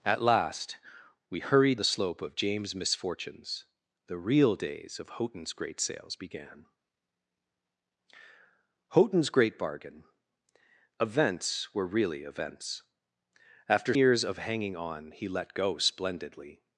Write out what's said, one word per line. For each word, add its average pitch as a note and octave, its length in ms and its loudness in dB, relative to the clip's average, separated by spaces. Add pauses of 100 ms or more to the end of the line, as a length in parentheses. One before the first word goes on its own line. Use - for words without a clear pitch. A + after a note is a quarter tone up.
At G#2+ 200 0
last, G#2+ 540 2 (520)
we E2+ 120 -6
hurry C3+ 360 4
the G2+ 140 -2
slope F#2 300 -4
of D2 140 -8
James' G2+ 400 -4
misfortunes, - 880 -6 (400)
the F2+ 140 -8
real A#2 360 4
days D#2 440 -8
of - 180 -14
Houghton's A2+ 340 -6
Great D#2 300 -8
Sales - 340 -8
began. D2+ 520 -14 (2250)
Houghton's F#3 400 6
Great A2+ 280 4
Bargain D2+ 460 -8 (960)
Events A2+ 720 0
were F#2+ 140 0
really F2 360 0
events. D2 600 -8 (840)
After G#2+ 260 4
years B2 320 6
of F#2+ 140 -6
hanging G#2+ 360 -4
on, D#2+ 380 -8
he G2+ 160 -8
let F#2 260 -6
go F#2+ 220 -2
splendidly. D2+ 840 -6 (160)